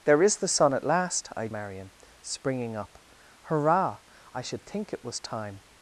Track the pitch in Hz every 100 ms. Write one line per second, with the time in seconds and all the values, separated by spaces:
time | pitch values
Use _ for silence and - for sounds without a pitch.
0 | - 147 202 - 190 - 151 131 - 170
1 | 180 - - - 110 107 104 95 95 -
2 | - - - - 139 127 117 110 101 -
3 | - - - - - 160 147 180 165 104
4 | - - - 127 127 117 - 196 214 -
5 | 120 - - 117 104 98 - -